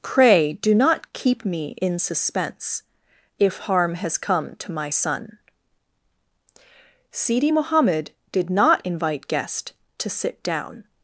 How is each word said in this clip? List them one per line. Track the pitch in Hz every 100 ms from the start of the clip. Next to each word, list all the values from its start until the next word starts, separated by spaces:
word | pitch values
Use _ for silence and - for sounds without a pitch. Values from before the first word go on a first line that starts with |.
Pray, | - - 254 185 151
do | - 208
not | 214 285 320 -
keep | - 254 247
me | 196 170 151 -
in | 185 175
suspense, | - 160 - 190 160 - - - _ _ _ _ _ _
if | 196 -
harm | - 185 170 170
has | 175 -
come | - 175 139 -
to | -
my | 160 147
son." | - 165 143 104 208 _ _ _ _ _ _ _ _ _ _ _ _ _ - _ _ _
Sidi | - - 240 294
Mohammed | 311 294 320 233 156 156 _ _
did | 190 175
not | 185 233 226
invite | 185 170 156 147 -
guest | 147 - - - _ _ -
to | 202
sit | - - -
down. | - 156 - - - _